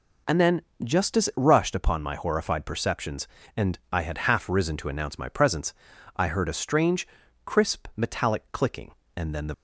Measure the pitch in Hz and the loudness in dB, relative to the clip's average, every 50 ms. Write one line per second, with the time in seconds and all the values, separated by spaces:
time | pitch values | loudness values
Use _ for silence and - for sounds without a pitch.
0 | _ _ _ _ _ - 151 175 175 170 180 160 _ _ _ _ - 113 139 180 | _ _ _ _ _ 0 4 6 6 6 4 2 _ _ _ _ -4 0 2 2
1 | 190 - - 226 - - - - 127 151 151 117 95 - - 95 - - 85 78 | 2 2 2 0 0 0 -2 2 6 6 6 6 4 2 -4 0 0 0 0 0
2 | 73 73 71 - - 87 78 80 - - 82 80 - - 76 - - 101 87 - | -2 -6 -6 -4 -4 -2 -2 -2 -2 -2 -4 -4 -4 -6 -8 -2 -2 -2 -2 -2
3 | - 80 71 69 - - - - - - _ - 104 92 85 - _ _ - 90 | -6 -8 -8 -8 -10 -12 -14 -20 -20 -10 _ -2 0 0 -2 -4 _ _ -2 -2
4 | 80 80 78 - - - 120 110 - - 90 98 90 80 76 73 - 76 69 76 | -2 -2 -6 -2 0 0 0 0 0 0 0 0 2 0 -4 -4 -4 -6 -4 -4
5 | 76 73 - - 65 64 _ - 147 139 - 151 - - - _ - - - - | -6 -6 -6 -8 -10 -10 _ 2 2 2 2 -2 -4 -6 -10 _ -20 -20 -20 -20
6 | - - _ - 92 80 78 98 90 82 - - - - 147 151 165 170 180 180 | -20 -12 _ -2 -2 0 0 -2 -2 -2 -2 -6 -4 0 0 2 2 2 0 -2
7 | - - - - _ _ _ _ _ - - 214 214 - - - _ - - - | -6 -10 -14 -20 _ _ _ _ _ 0 2 2 2 2 -2 -6 _ -14 -4 -4
8 | 113 - - - - 117 107 - _ _ - - 139 120 - - 53 50 - _ | -4 -4 -2 0 0 0 0 -2 _ _ -2 -2 -2 -2 -2 -6 -14 -16 -20 _
9 | _ _ _ - 82 78 76 73 76 76 71 _ | _ _ _ -6 -4 -4 -4 -4 -4 -6 -6 _